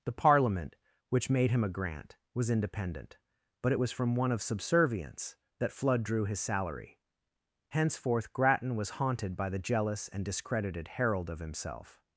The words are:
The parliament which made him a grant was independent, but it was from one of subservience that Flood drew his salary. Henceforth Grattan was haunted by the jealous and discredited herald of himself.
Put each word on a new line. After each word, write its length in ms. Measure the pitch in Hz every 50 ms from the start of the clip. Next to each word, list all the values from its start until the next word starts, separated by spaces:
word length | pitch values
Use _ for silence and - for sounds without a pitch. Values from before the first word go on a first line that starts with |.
| _
The 80 | 131
parliament 640 | 120 - - 156 147 143 135 113 98 87 80 - - _ _ _ _ _ _ _
which 200 | 127 127 - -
made 220 | 135 131 127 120
him 120 | 123 123 110
a 60 | 98
grant 480 | 87 95 95 85 80 71 - - - _ _ _ _
was 160 | 123 120 113
independent, 680 | 120 110 101 98 - 107 98 90 80 73 55 - - _ _ _ _ _ _ _ _ _
but 100 | - 127
it 80 | 127
was 140 | 113 123 117
from 240 | - - 127 120 120
one 160 | 120 127 127
of 100 | 123 104
subservience 960 | - - 113 101 - - 170 170 165 135 117 95 76 64 - - - - - _ _ _ _ _
that 140 | 117 113
Flood 320 | - - 135 135 127 120 110
drew 200 | 110 113 110 104
his 140 | 98 104 95
salary. 640 | - - 107 98 95 85 73 60 50 - _ _ _ _ _ _ _ _ _ _ _ _ _ _ _ _
Henceforth 640 | - 156 156 160 - - - 131 117 117 110 -
Grattan 440 | _ - 131 135 135 - 120 127 123
was 140 | 107 104 -
haunted 460 | - - 135 131 123 - 110 95 92
by 140 | 90 98 95
the 80 | 92 95
jealous 500 | 90 - 123 110 107 107 104 101 - -
and 160 | - 104 92
discredited 640 | 101 98 - - - 123 110 101 98 82 85 80 -
herald 400 | - - 127 113 104 95 87 85
of 120 | 85 80
himself. 600 | 82 80 76 - - 82 60 57 - - - _ _ _ _